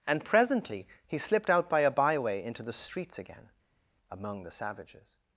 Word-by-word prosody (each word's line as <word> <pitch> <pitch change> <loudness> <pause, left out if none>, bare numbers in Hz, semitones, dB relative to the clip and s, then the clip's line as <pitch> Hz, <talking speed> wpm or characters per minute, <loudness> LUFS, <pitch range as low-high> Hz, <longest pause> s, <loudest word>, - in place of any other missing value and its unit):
And 150 +1 0
presently 215 - +2 0.2
he 155 - -4
slipped 210 +6 0
out 175 -1 +4
by 155 -2 +4
a 140 -1 +5
byway 140 -9 +1
into 115 0 -9
the 115 +1 -8
streets 170 +9 -7
again, - - -16 0.6
among 100 +1 -10
the 85 - -14
savages. - - -11
145 Hz, 170 wpm, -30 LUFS, 105-175 Hz, 0.6 s, a